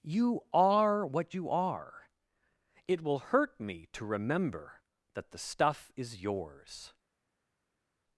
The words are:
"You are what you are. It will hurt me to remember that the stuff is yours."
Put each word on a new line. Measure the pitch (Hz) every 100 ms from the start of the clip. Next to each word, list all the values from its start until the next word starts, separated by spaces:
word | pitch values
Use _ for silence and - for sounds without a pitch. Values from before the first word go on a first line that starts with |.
"You | 156 185 240 233 -
are | 160 190 208 214 208
what | 170 143 170
you | 185 165
are. | 160 185 101 71 - - _ _ _ _ _ _ _ -
It | 180
will | 156 139
hurt | - 254 294 -
me | 104 85 80
to | -
remember | 107 104 110 170 170 85 - - _ _ _
that | - -
the | -
stuff | - - 151 147 - -
is | 120 104
yours." | 98 98 78 69 - - - _ _ _ _ _ _ _ _ _ _ _ _